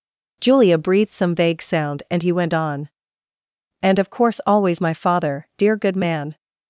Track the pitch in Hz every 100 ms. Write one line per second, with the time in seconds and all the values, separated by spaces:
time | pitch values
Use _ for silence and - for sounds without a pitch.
0 | _ _ _ _ 240 269 202 165 170 190
1 | 214 - 180 170 170 165 - 165 147 143
2 | - 175 175 170 175 160 156 143 147 _
3 | _ _ _ _ _ _ _ _ 190 190
4 | 190 - 233 - - 208 190 170 170 160
5 | 185 175 160 139 - - 202 214 202 185
6 | 175 160 143 - _ _